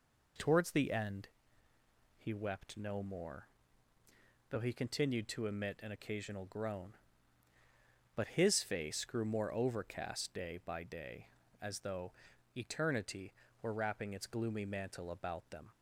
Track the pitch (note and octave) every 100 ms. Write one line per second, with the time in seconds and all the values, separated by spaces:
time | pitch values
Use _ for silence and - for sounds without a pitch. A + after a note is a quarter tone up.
0 | _ _ _ - - E3 F3 D#3 C3+ A2
1 | G#2 G2 - _ _ - _ _ _ _
2 | _ - - G#2+ G#2+ F#2+ - G#2+ G#2 G2+
3 | G2 F#2+ E2 C#2+ - _ _ _ _ _
4 | - - - _ _ A#2+ A#2+ A#2+ B2 -
5 | D3 A#2 G#2+ - G#2+ G2+ G2+ G2 G#2+ G#2
6 | - G#2 G2 G2+ F#2 G#2 A2 G2+ F#2+ -
7 | - _ _ _ _ - - - - _
8 | _ - G#2+ - G3 F#3+ - F#2+ D2+ -
9 | - A#2+ A2 A2 G2+ A2 B2+ A#2 - -
10 | - - - G2 E2+ F2 F2 E2+ F2+ E2+
11 | C2+ A#1+ - - _ - G#2 G2+ G2+ F#2+
12 | G#2+ - - - _ B2+ A2+ - D#3+ B2+
13 | G2 G2 F#2+ - - - A#2 G#2+ G#2+ G#2
14 | G#2 G2 - A#2 A2+ G#2+ G2+ G2 G2 -
15 | F2 F2 F2+ E2 - E2 - -